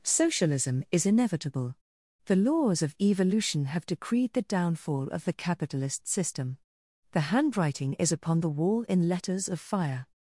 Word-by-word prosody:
Socialism 145 - +3
Is 175 -3 +3
Inevitable. 165 - +1 0.5
The 195 - +3
laws 230 - +3
of 155 -2 -1
evolution 195 -5 +2
have 155 +4 -4
decreed 235 - -1
the 250 - -1
downfall 165 -7 -2
of 155 - -7
the 175 - 0
capitalist 150 -5 -4
system. 140 -9 -2 0.5
The 170 +3 0
handwriting 185 - +1
is 170 -1 +2
upon 165 +1 0
the 165 -2 -1
wall 190 +10 +1
in 180 -6 +2
letters 185 +1 -2
of 180 -3 -4
fire. 145 -8 -4
175 Hz, 145 wpm, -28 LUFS, 150-200 Hz, 0.5 s, Socialism